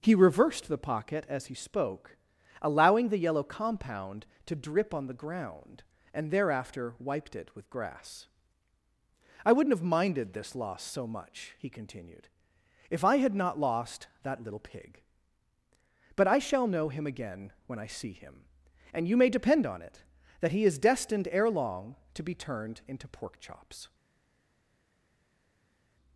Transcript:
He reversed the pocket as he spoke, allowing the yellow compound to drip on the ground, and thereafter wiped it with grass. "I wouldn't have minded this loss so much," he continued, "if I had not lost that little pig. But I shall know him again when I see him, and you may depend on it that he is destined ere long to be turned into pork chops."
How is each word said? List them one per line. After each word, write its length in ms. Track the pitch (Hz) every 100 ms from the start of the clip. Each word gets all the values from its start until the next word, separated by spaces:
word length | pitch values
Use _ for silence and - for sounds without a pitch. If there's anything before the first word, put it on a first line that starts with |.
He 140 | -
reversed 520 | 208 185 156 294 - -
the 120 | 147
pocket 480 | 147 113 - 156 -
as 160 | 139
he 80 | -
spoke, 640 | 127 - 208 127 92 - - _ _ _ -
allowing 500 | 156 151 165 220 240
the 100 | 202
yellow 240 | 165 156
compound 800 | 143 - 220 226 127 104 95 104 - _ -
to 80 |
drip 400 | 160 151 165 214
on 100 | 160
the 80 | 135
ground, 720 | 123 151 180 123 76 - 101 - _ _
and 200 | - 156
thereafter 640 | 190 190 135 127 139 120 117
wiped 380 | 127 147 -
it 200 | 101 82
with 140 | - -
grass. 580 | 127 101 - - - - _ _ _ _ _ _ _ _ _ _ -
"I 80 | 208
wouldn't 200 | 247 302
have 100 | 208
minded 500 | 175 165 190 143 107
this 220 | 98 101
loss 260 | 131 107 90
so 240 | - 151
much," 480 | 117 110 82 - - -
he 100 | 131
continued, 600 | 120 104 104 85 82 - _ _ _ _ _ _
"if 140 | 170
I 140 | 185 277
had 180 | 262
not 240 | 196 180 -
lost 480 | 139 117 113 - - _
that 180 | 131 123
little 180 | 110 104
pig. 440 | - 95 - - _ _ _ _ _ _ _ _ _ _ _
But 120 | - 190
I 120 | 269
shall 260 | - 262
know 240 | 240 170 156
him 160 | 139
again 480 | 147 127 110 95 101 - -
when 100 | 117
I 80 |
see 280 | 110 - 110
him, 320 | 92 71 65 - _ _ _ -
and 140 | - 170
you 80 |
may 140 | 240 254
depend 380 | 247 220 311 156
on 160 | 90
it 180 | 85 - - - - -
that 120 | 165
he 120 | 190
is 160 | 208 147
destined 480 | 208 254 - 214 180
ere 220 | 185 226
long 460 | 185 117 90 104 135 _
to 80 | -
be 100 | 165
turned 480 | 170 - 117 110 113 -
into 200 | 135 131
pork 320 | - 101 -
chops." 500 | - - - - - _ _ _ _ _ _ _ _ _ _ _ _ _ _ _ _ _ _ _ _ _ _